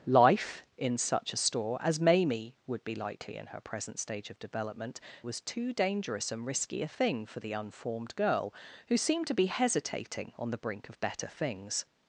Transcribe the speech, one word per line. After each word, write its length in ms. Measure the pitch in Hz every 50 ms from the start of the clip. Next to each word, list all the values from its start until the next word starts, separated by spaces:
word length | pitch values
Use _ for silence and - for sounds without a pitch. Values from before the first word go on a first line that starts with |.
| _
Life 560 | 131 127 127 120 131 185 208 - - - - - _ _
in 200 | - - 123 123
such 340 | 123 - - 127 - - -
a 60 | -
store, 400 | 113 - - - 127 107 110 123 131 -
as 160 | 160 160 156
Mamie 560 | 165 165 170 185 185 151 120 110 110 117 - _ _
would 180 | - 123 110 _
be 120 | 113 113
likely 420 | 107 104 104 104 - - - 107
in 100 | 107 107
her 120 | - - 104
present 400 | _ - - 107 - - 113 -
stage 320 | - - 110 104 104 -
of 80 | 107 _
development, 600 | - 104 - 113 110 107 101 - 113 123 143 - - - - - -
was 160 | 120 113 -
too 320 | _ - - 233 240 254
dangerous 580 | 240 - 190 190 202 202 196 - 110 101 - -
and 140 | 117 113 117
risky 380 | 127 135 - - - 127 127
a 60 | 143 156
thing 360 | - - 262 233 151 113 107
for 160 | - - 123
the 120 | 110 107
unformed 640 | 104 107 107 104 - - - 123 113 113 117 113 -
girl, 360 | - 208 202 139 101 98 104 - - - - - - - _
who 100 | 240 240
seemed 280 | - - 311 339 330 -
to 60 | 254
be 120 | 208 185
hesitating 840 | 190 - - 254 247 - 214 - - - - 113 - - - 98 - - -
on 120 | 120 117
the 80 | 117 -
brink 320 | - 117 101 101 - -
of 100 | 117 _
better 260 | - 101 - - -
things. 600 | - - - 156 135 104 92 98 104 - - - _ _ _ _